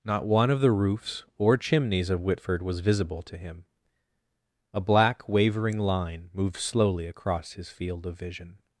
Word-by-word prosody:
Not 105 -1 -2
one 110 +3 +4
of 140 -1 +2
the 135 -2 +6
roofs 100 +1 -1
or 110 +5 +5
chimneys 110 - +1
of 90 -2 -1
Whitford 90 -1 -2
was 90 -1 -4
visible 95 -3 0
to - - -15
him. 85 0 -14 1.1
A 105 - -3
black 110 +4 +4
wavering 110 +1 +2
line 90 -4 -3
moved 95 -1 -3
slowly 100 -8 0
across 85 -1 -5
his 90 -4 -13
field 90 0 -8
of 90 -1 -8
vision. 90 0 -12
95 Hz, 165 wpm, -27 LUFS, 90-110 Hz, 1.1 s, the